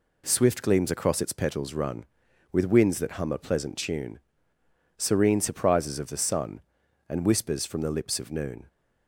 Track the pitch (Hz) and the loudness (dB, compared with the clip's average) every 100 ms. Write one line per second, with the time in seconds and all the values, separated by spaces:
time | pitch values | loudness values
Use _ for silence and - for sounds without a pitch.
0 | _ _ - - 123 - - 95 87 85 | _ _ -4 4 4 2 2 4 2 0
1 | 92 82 85 - 80 76 69 76 71 58 | 0 0 -4 -2 -4 -4 -6 -4 -4 -6
2 | - _ _ _ _ 90 92 117 104 85 | -14 _ _ _ _ 0 6 6 6 2
3 | 85 - 80 71 - 85 69 50 - 80 | -6 -4 -4 -4 -2 -2 -2 -8 -4 -4
4 | 62 53 _ _ _ _ _ _ _ _ | -6 -12 _ _ _ _ _ _ _ _
5 | - 101 104 104 - - 95 87 73 69 | 0 4 6 4 0 0 2 2 0 -8
6 | 69 73 - 87 58 50 _ _ _ _ | -8 -6 -2 -2 -4 -10 _ _ _ _
7 | _ 82 90 110 - 71 - 80 78 78 | _ -2 2 2 0 -6 -6 -6 -4 -4
8 | - - - 78 71 57 - _ _ _ | -4 -8 -6 -6 -6 -10 -18 _ _ _